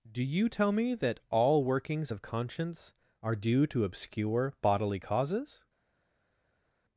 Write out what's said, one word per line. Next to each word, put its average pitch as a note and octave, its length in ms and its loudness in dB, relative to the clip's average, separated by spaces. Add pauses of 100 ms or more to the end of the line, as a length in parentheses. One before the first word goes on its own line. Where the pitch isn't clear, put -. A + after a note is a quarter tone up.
Do A#2+ 140 -4
you E3+ 260 0
tell G#3 220 2
me A#3+ 240 0
that B2+ 240 -2 (100)
all C3+ 340 4
workings C3+ 480 -2
of G#2 140 -8
conscience B2 720 -6 (280)
are A2+ 140 0
due A#2 320 2
to A#2+ 160 -2
obscure A2 760 -2
bodily G2+ 400 2
causes?" D3 640 -4 (1300)